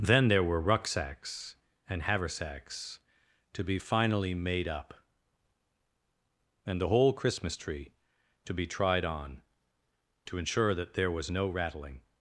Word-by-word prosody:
Then 120 +4 +8
there 100 -3 +7
were 85 -1 +1
rucksacks 105 +6 -1 0.3
and - - -4
haversacks - - -3 0.6
to - - -4
be 95 +1 -1
finally 105 -1 +2
made 90 0 -1
up, 75 -3 -7 1.7
and 95 -2 -3
the 90 - +2
whole 125 +7 +7
"Christmas - - -1
Tree" 70 -1 -8 0.5
to - - -6
be 90 0 -2
tried 90 0 +2
on 75 -5 -6 0.8
to 90 - -6
ensure 100 +7 +2
that 90 -1 -5
there 95 -1 +2
was 85 +1 -4
no 95 +2 0
rattling. 75 -7 -5
90 Hz, 135 wpm, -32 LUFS, 85-100 Hz, 1.7 s, Then